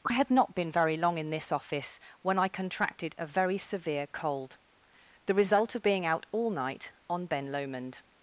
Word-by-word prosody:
I - - +3
had 270 +2 +3
not 255 -7 +5
been 175 -3 -2
very 160 -1 +3
long 175 +1 +2
in 155 -1 -4
this 155 0 0
office 145 -2 -1 0.2
when 190 0 +2
I 185 - +4
contracted 185 -3 -3
a 165 - -6
very 185 +5 +1
severe 160 -8 0
cold, 140 -3 -5 0.7
the 195 - +3
result 205 +3 +5
of 240 - -5
being 195 -4 +3
out 160 0 +1
all 225 +2 0
night 135 -10 -4 0.2
on 175 +1 -3
Ben 140 -4 -3
Lomond. 130 -3 -6
175 Hz, 190 wpm, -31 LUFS, 150-195 Hz, 0.7 s, not